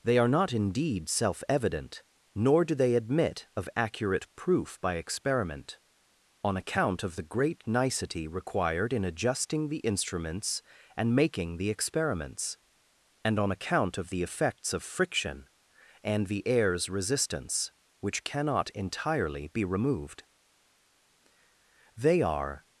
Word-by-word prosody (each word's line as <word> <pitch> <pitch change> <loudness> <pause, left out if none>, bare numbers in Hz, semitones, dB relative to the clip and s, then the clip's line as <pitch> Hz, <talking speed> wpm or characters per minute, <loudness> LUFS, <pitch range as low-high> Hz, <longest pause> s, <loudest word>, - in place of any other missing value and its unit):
They 120 +1 +5
are 120 0 +7
not 160 +10 +4
indeed 105 - 0
self - - +2
evident, - - -1 0.3
nor 140 +11 +6
do 165 - 0
they 130 -5 +4
admit 130 +8 +1
of - - -5
accurate - - 0
proof - - 0
by 90 -2 0
experiment, 85 - -2 0.6
on 100 -2 +1
account 95 0 0
of 95 -4 -4
the 90 -4 -8
great 140 - 0
nicety 115 -8 0
required 90 +5 -1
in 115 -7 +1
adjusting 125 - 0
the 155 - -3
instruments 90 -6 -1 0.3
and 115 +3 +2
making 95 - +2
the 95 +4 -1
experiments; 105 - -1 0.7
and 110 -1 +2
on 100 -2 +2
account 90 0 0
of 90 -2 -6
the 90 -1 -2
effects 85 - -1
of - - -2
friction, 70 -2 -1 0.6
and 105 0 +1
the 100 0 -3
air's 90 -8 +3
resistance, 100 +9 0 0.3
which 100 +1 -2
cannot 145 0 0
entirely 95 - -2
be 110 +6 -1
removed. 100 - -1 1.7
They 160 +7 +5
are 70 - -2
105 Hz, 130 wpm, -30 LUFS, 90-130 Hz, 1.7 s, are